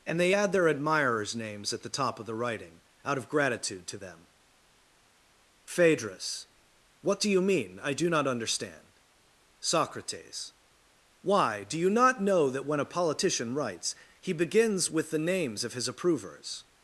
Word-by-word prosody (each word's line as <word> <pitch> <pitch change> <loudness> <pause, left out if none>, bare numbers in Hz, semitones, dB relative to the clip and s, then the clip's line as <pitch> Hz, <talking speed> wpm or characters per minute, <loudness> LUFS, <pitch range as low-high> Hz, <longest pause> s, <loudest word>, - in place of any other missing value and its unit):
And 160 - -2
they 180 +2 +5
add 200 0 +3
their 185 -4 +5
admirers' 140 -8 +2
names 105 -3 -5
at - - -7
the - - -10
top - - -2
of - - -12
the 115 - -7
writing, 105 -8 -6 0.2
out 140 0 -1
of 130 - -10
gratitude 120 - -1
to - - -8
them. 90 -3 -17 1.4
PHAEDRUS: 150 - +2 0.6
What 195 +6 0
do 210 - +3
you 190 -3 +4
mean? 140 - 0
I 145 - -1
do 165 +6 +1
not 150 -4 +2
understand. 120 -4 -4 0.6
SOCRATES: - - -2 0.7
Why, 105 -1 +2
do 155 - -4
you 180 +3 +3
not 255 +1 +5
know 195 -7 +4
that 135 +1 -5
when 150 -1 0
a - - 0
politician 170 - 0
writes, 95 - -3 0.2
he 185 - -3
begins 185 0 +3
with 160 0 -2
the 155 - 0
names 155 - -1
of 120 -2 -6
his 125 -1 -1
approvers? 160 +5 -3
150 Hz, 160 wpm, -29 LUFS, 115-175 Hz, 1.4 s, they